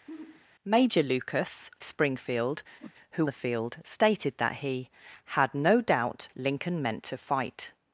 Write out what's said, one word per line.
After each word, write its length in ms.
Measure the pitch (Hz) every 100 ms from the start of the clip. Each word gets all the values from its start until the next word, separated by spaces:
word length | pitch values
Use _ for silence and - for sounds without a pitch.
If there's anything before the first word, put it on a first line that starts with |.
| - 320 - - _ _
Major 380 | 196 220 254 175
Lucas, 680 | 139 127 - 135 - - - _
Springfield, 760 | - - 147 131 - 120 120 160 - - - _ _
who 120 | -
the 80 | 151
field, 440 | - 127 120 117 160
stated 560 | - - 214 208 143 -
that 160 | 117
he 340 | 135 143 127 127 _ - - -
"had 260 | - 135
no 280 | 143 156 233
doubt 480 | 226 139 120 - -
Lincoln 460 | - 127 139 175 175
meant 220 | 127 110
to 120 | - 131
fight. 560 | - 135 123 - - _ _